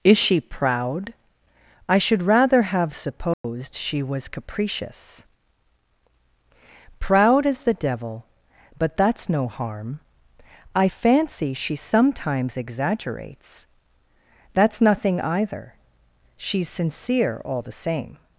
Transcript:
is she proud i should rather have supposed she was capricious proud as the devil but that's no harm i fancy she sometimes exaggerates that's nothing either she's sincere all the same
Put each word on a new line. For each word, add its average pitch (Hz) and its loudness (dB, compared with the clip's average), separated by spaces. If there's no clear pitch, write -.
is 208 8
she 180 2
proud 135 -2
i 185 4
should 190 2
rather 240 4
have 175 0
supposed 131 -6
she - -4
was 135 -4
capricious - -6
proud 226 4
as 277 0
the 233 0
devil 117 -6
but 160 0
that's 202 2
no 143 0
harm 113 -8
i 190 2
fancy 233 2
she - -4
sometimes 151 2
exaggerates 123 -6
that's 208 2
nothing 196 4
either 170 -4
she's - -2
sincere 170 -2
all 131 -4
the 117 -12
same 143 -4